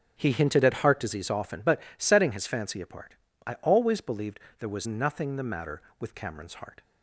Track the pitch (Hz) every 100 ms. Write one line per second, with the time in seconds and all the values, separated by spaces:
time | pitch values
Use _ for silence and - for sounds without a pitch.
0 | _ _ 151 123 143 147 127 - 143 139
1 | 110 101 92 104 104 - 110 160 - -
2 | - 208 170 101 - 123 104 101 85 90
3 | - _ _ _ - 120 151 202 233 214
4 | - 104 104 - - _ 110 101 113 110
5 | 147 - 143 139 127 87 80 73 _ _
6 | 113 - 95 78 76 - - - _ _